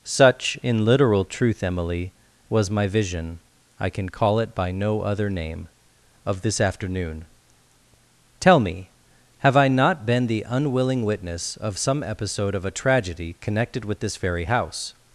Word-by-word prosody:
Such, 130 -2 +5
in 115 -3 +1
literal 115 -5 +5
truth, 110 +3 -1
Emily, 90 0 -3 0.4
was 110 -3 +1
my 105 -1 +1
vision 90 -5 -3 0.4
I - - -2
can 95 -2 -6
call 105 +4 +1
it 115 0 -3
by 95 -4 -3
no 105 +3 -1
other 105 0 -2
name 80 -4 -7 0.6
of 100 -2 -3
this 105 0 0
afternoon. 90 -5 -3 1.1
Tell 180 -2 +8
me, 95 -4 -4 0.5
have 140 0 +5
I 140 -1 +8
not 130 -4 +3
been 120 +1 +2
the 110 -3 -2
unwilling 130 -1 0
witness 90 -5 -4
of 110 -3 -6
some 135 +8 0
episode 105 -2 -4
of 100 -1 -5
a 95 - -3
tragedy 90 -12 -1
connected 115 +2 -3
with 105 -1 -5
this 105 -4 -4
very 85 -2 -3
house?" - - -2
105 Hz, 155 wpm, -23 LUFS, 90-120 Hz, 1.1 s, Tell